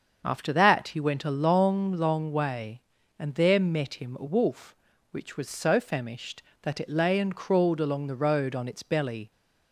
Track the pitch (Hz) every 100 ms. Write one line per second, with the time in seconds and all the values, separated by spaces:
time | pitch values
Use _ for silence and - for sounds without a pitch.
0 | _ _ - 127 - 143 202 185 - 160
1 | 147 143 156 139 160 180 190 196 196 180
2 | 160 156 156 151 143 123 110 120 _ _
3 | _ _ 147 139 170 202 185 156 139 -
4 | 123 131 143 208 196 - - _ _ _
5 | _ - - - 135 - 160 202 - 139
6 | 120 120 - - _ _ 151 143 - 151
7 | 170 196 196 180 - 190 175 160 147 143
8 | 143 127 147 151 135 127 123 - - 156
9 | 139 113 107 _ _ _ _